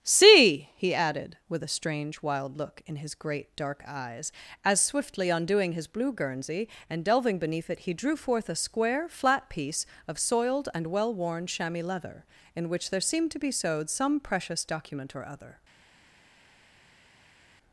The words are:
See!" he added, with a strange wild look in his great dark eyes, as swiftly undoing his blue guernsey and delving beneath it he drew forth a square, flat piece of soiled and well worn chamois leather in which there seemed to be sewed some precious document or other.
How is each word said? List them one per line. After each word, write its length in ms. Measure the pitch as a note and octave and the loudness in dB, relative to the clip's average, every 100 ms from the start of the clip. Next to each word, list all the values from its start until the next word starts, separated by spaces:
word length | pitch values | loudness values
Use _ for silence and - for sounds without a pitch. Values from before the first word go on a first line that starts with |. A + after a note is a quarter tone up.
See!" 680 | - - G4+ G#4 A3 C#3+ - | 4 10 12 12 10 6 -6
he 200 | _ F#3 | _ -2
added, 420 | C#3+ D#3+ D3 - - _ | 0 0 -2 -8 -16 _
with 140 | E3 | -8
a 60 | - | -4
strange 560 | - E3 D3 D3 D3+ | -4 -4 -4 -6 -6
wild 340 | D3+ C#3 C#3 C#3+ | -4 -2 -4 -6
look 240 | C#3+ - - | -8 -10 -12
in 80 | D3 | -10
his 160 | D3 | -8
great 420 | - D#3 D3 - | -8 -6 -6 -8
dark 280 | - C#3+ C#3+ - | -8 -6 -6 -10
eyes, 440 | C#3+ B2 A#2 - - - - | -10 -8 -8 -10 -12 -20 -2
as 160 | G3 G3+ | 2 4
swiftly 480 | - C#4+ - - F3+ | 2 0 -4 -2 0
undoing 440 | E3+ E3+ G3+ F3+ | 2 2 2 2
his 120 | E3 | -2
blue 260 | D3+ G#3+ C4+ | -6 -4 -4
guernsey 560 | A3+ C#3+ C3 C3+ E3 A3+ - - | -2 -4 -4 -6 -6 -6 -12 -8
and 160 | E3 | -4
delving 320 | E3 A#3+ B3 F#3 | 2 4 4 0
beneath 320 | D#3+ D#3+ E3 | -2 -2 -4
it 120 | F3 | -6
he 120 | - | -4
drew 240 | E3+ C4 D#4 | -2 -2 -2
forth 320 | - A#3 G#3 | 0 -2 -2
a 60 | |
square, 520 | D#3+ - A3+ A3+ C4+ E4+ | -6 -4 0 0 0 -4
flat 400 | - C4 C4+ - | 0 2 2 -2
piece 380 | - C#3 D#3+ - - - | -6 -4 -6 -8 -12 -10
of 100 | D#3+ | -4
soiled 520 | - A#3 A#3+ C4+ C4+ | 0 2 2 -2 -4
and 140 | E3+ D#3+ | -6 -2
well 260 | G3 A3+ | -2 -2
worn 320 | G3+ E3+ E3 | -2 -4 -4
chamois 380 | F3+ - E3+ E3+ | -6 -6 -4 -4
leather 420 | E3+ F#3+ - - _ - - | -4 -6 -8 -16 _ -20 -12
in 120 | - E3+ | -6 -4
which 220 | F3 - | -4 -2
there 120 | F#3+ | -2
seemed 280 | - D#4+ E4 | 0 0 -2
to 80 | D4+ | -2
be 120 | C#4+ | -4
sewed 400 | A#3+ F3 D#3 D#3 | -2 -2 -2 -4
some 280 | - C4+ D4 | -2 0 0
precious 460 | - F#3+ - E3 | 0 -4 -2 -8
document 500 | - D#3+ - D3 C3+ | -6 -8 -6 -12 -10
or 80 | C#3 | -12
other. 360 | B2 C#3+ B2 - _ _ - _ _ - - - - - _ - - _ - - - - _ _ _ | -12 -14 -18 -20 _ _ -20 _ _ -20 -20 -20 -20 -20 _ -20 -20 _ -20 -20 -20 -20 _ _ _